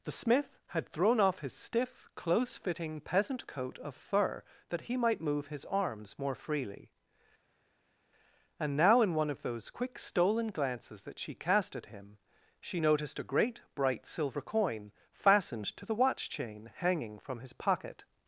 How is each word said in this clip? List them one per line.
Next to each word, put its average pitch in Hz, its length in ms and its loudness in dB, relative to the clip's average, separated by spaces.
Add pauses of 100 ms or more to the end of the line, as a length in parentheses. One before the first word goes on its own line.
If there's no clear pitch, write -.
The 156 80 -6
smith - 460 2 (120)
had - 200 -4
thrown 220 300 2
off 196 200 4
his 139 140 -6
stiff - 600 -2
close 208 420 0
fitting 156 440 -4
peasant 208 440 0
coat - 340 -6
of 165 140 -8
fur 135 500 0 (260)
that 170 120 -2
he 247 160 -4
might 233 240 2
move 147 260 0
his 147 180 -8
arms 123 520 -4
more 139 160 -2
freely, 127 560 -6 (1700)
and 147 160 0
now 202 260 6
in 180 140 2
one 151 120 2
of 143 140 -4
those 120 300 -4
quick - 280 -6
stolen 220 520 2
glances 127 540 -4
that - 160 -10
she - 140 -6
cast 185 440 0
at - 80 -8
him 104 320 -14 (420)
she 170 220 -4
noticed 151 400 2
a 107 100 -8
great, 196 320 0 (140)
bright 131 320 0
silver 143 340 -2
coin 120 500 -2 (200)
fastened 190 540 4
to - 200 -8
the 226 80 -2
watch 247 340 0
chain 110 460 -8
hanging 147 460 -2
from 117 220 -6
his 127 120 -12
pocket. - 500 -2 (240)